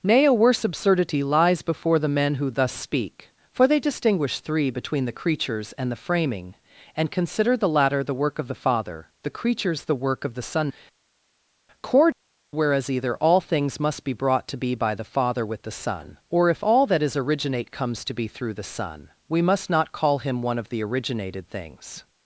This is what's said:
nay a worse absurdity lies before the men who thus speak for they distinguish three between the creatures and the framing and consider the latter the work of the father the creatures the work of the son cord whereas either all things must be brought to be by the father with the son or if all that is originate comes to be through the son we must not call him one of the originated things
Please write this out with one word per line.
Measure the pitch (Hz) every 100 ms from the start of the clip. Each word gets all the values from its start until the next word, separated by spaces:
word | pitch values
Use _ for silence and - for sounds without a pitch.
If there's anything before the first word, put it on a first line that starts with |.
nay | 185 240
a | 294
worse | 233 233 240
absurdity | 208 - 196 180 175 143
lies | 139 151 170 180
before | - 160 165 160
the | 147
men | 143 143
who | 139 139
thus | 117 127
speak | - - 139 104 - - _ _
for | - 254
they | 294
distinguish | 294 - 226 190 139 -
three | - 156 139
between | 123 - 147
the | 123
creatures | - 175 151 - 110 104
and | - 127
the |
framing | 120 - 175 156 101 90 - _ - -
and | - 160
consider | - 175 - 214
the | 247 185
latter | 151 139 139
the | 135
work | 131 147 -
of | 127
the |
father | 123 135 120 95 80 - _
the | 143
creatures | - 240 233 185 156
the | -
work | 135 135 131
of | 135
the | 117
son | - 160 151 - - _ _ _ _ _ _ _ _ _
cord | - 254 330 - _ _ _
whereas | 147 151 139 135
either | 131 123 -
all | 160 185
things | - 151 143 -
must | 151 -
be | -
brought | 123 135 131 -
to | 127
be | 127
by | 120 113
the | 107
father | 107 - 123 123
with | 107 107
the | -
son | - - 87 78 - _
or | 175 175
if | 160
all | 208 240 262
that | 170
is | 147
originate | 147 127 151 143 127 -
comes | - 123 117
to | -
be | 123 110
through | - 120
the | 107
son | 98 - 92 78 76 _ _
we | 165
must | 175 196 -
not | 165 147
call | - 151 143
him | 139 123
one | 120 120
of | 107
the | 117
originated | 104 127 120 117 95 95 87
things | 101 82 65 - - _ _